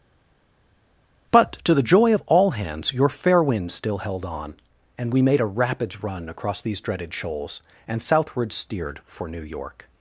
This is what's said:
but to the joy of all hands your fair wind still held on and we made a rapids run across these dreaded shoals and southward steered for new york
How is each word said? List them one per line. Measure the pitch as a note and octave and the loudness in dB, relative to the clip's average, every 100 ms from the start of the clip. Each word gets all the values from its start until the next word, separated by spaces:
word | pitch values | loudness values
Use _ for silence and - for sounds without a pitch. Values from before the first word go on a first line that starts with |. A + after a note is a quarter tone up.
| _ _ _ _ _ _ _ _ _ _ _ _ _ | _ _ _ _ _ _ _ _ _ _ _ _ _
but | - - - | 6 6 -2
to | - | 2
the | D3 | 2
joy | A#2 F#3 A#3 | 6 6 6
of | G#3+ - | 2 2
all | E3+ G3 | 2 4
hands | A2+ F2 D#2 - | 0 -6 -4 -6
your | B2+ C#3 | 0 0
fair | - F3+ F3+ | 2 2 4
wind | D3 A2 F2 | 4 0 -2
still | - A2 G2+ | -4 -4 -4
held | G#2+ F#2 | -4 -6
on | F2 D#2+ D2+ D2 _ _ _ - | -6 -8 -10 -16 _ _ _ -8
and | A#2+ | -2
we | C3 | 2
made | C3 C#3+ | 4 4
a | |
rapids | A2 G2+ B2 B2+ G#2+ G2+ | 0 0 -2 -2 -6 -4
run | G#2 F#2 E2 | -6 -8 -10
across | E2+ G#2 G2 | -6 -6 -4
these | A2+ G2+ | -4 -4
dreaded | - F#2+ D#2+ | -4 -6 -6
shoals | - F2+ D2+ D2 - _ _ - | -8 -6 -6 -8 -10 _ _ -8
and | A2+ | -6
southward | - D#3 D3+ B2+ A2+ | 2 0 0 -4 -2
steered | - - G2 D2 D2 | -4 -4 -6 -6 -10
for | _ - E2+ | _ -12 -10
new | E2 | -8
york | D#2 D2+ C2 - - _ | -10 -10 -12 -14 -20 _